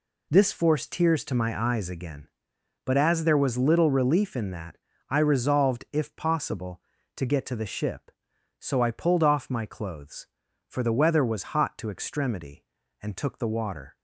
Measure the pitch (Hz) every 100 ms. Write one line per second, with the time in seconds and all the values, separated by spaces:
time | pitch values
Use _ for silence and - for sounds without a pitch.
0 | _ _ _ 156 202 - 165 151 - -
1 | 170 160 - 123 113 90 117 120 87 87
2 | 85 73 71 _ _ _ _ _ - 131
3 | 156 170 160 151 139 117 131 170 160 135
4 | 127 175 208 131 101 87 82 - _ _
5 | _ 143 151 139 123 143 135 123 - 147
6 | 147 - 160 165 - 101 92 90 _ _
7 | _ - 127 139 - 113 107 - 139 73
8 | - _ _ _ _ _ - 131 117 -
9 | 170 175 156 147 - 123 110 - 101 78
10 | 73 - - _ _ _ _ - 117 113
11 | 160 156 123 110 - 151 143 - 113 95
12 | - - 135 101 73 71 _ _ _ _
13 | 104 95 139 _ 113 113 110 80 67 _